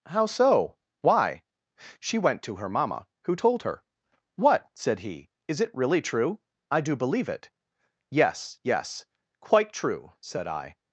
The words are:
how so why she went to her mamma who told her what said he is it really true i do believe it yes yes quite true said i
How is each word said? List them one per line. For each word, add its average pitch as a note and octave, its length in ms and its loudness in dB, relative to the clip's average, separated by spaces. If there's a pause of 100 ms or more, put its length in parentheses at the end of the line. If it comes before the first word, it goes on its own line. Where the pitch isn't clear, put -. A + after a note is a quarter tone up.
how G#3+ 180 0
so G#3+ 520 2 (240)
why C#3 420 2 (560)
she - 180 -4
went D#3+ 240 2
to G#2+ 140 -8
her G2 140 -8
mamma A2 360 -4 (200)
who F3 100 0
told B3 300 0
her - 200 -6 (540)
what C4 360 2
said G#2+ 280 -2
he E2 280 -12 (200)
is D3+ 100 -4
it - 160 -2
really C3+ 260 0
true C3+ 380 -2 (320)
i D3+ 80 2
do D3+ 160 0
believe C#3 320 -2
it - 240 -10 (580)
yes - 540 0
yes - 420 -4 (360)
quite G#3+ 320 2
true F2 480 -6
said - 260 -8
i D2+ 300 -8 (160)